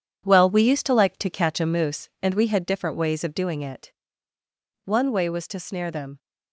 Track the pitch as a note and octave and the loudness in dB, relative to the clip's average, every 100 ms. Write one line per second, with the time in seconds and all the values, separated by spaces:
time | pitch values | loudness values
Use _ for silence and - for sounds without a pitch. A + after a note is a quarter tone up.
0 | _ _ F#3+ F#3+ F#3 G#3+ A3+ C#4+ - A#3+ | _ _ 4 6 6 4 4 2 2 2
1 | G3 _ F#3 - E3 - E3 E3+ D3+ D3 | 2 _ -8 -2 -2 0 -2 0 -2 -4
2 | - _ F#3+ F#3+ A3+ G#3 F3 F#3+ E3 D#3 | -16 _ -2 0 0 0 -2 -4 -4 -2
3 | D#3+ D#3 D#3+ D3+ F#3 D3+ C#3+ C3 - _ | -2 -2 -4 -4 -4 -4 -8 -12 -20 _
4 | _ _ _ _ _ _ _ _ - A3 | _ _ _ _ _ _ _ _ -2 0
5 | C#4 G#3+ F3 E3+ - F#3 - F3+ F3 D#3 | 0 0 -2 -4 -6 -12 -8 -6 -6 -6
6 | C#3 C#3 _ _ _ | -10 -14 _ _ _